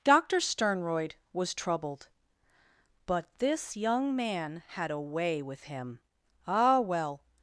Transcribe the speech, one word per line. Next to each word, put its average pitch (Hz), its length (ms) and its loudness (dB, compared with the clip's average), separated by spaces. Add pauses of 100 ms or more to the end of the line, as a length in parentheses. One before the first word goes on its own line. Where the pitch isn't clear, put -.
Doctor 320 360 6
Sternroyd 170 760 -2 (160)
was 180 220 -4
troubled; 156 560 -4 (960)
but 175 220 -2 (100)
this 294 400 -2
young 247 380 0
man 170 480 -4 (120)
had 165 160 -4
a 147 100 -2
way 151 420 -2
with 135 220 -10
him. 123 340 -8 (480)
"Ah, 240 320 4
well!" 165 420 -2 (220)